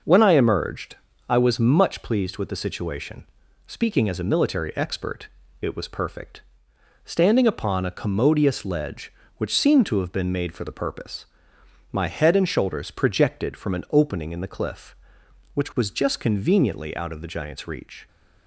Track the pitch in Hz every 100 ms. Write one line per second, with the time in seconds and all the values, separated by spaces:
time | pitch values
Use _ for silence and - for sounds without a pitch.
0 | - 190 214 156 117 92 - - - -
1 | _ _ - 123 123 117 117 156 190 -
2 | - 107 92 - 98 95 98 - 85 71
3 | - - - _ _ _ - - 233 -
4 | 107 90 90 165 131 92 80 - 156 -
5 | - - - - - - 95 87 - -
6 | 85 - - - _ _ _ _ _ _
7 | - - 180 233 240 - 104 92 92 -
8 | 107 98 139 151 143 - 98 85 73 -
9 | - _ - _ 107 - 277 302 214 101
10 | 87 98 90 92 87 - 80 - 82 -
11 | - - - _ _ _ - _ _ 104
12 | 87 - 156 190 190 - 98 76 - -
13 | 127 - 147 - 78 - 101 90 - 147
14 | 147 90 78 85 92 - 80 - - -
15 | - - _ - _ - 139 - 107 -
16 | 269 - - 104 117 202 117 - 78 78
17 | 85 78 82 - 73 71 - 73 - -
18 | - _ _ _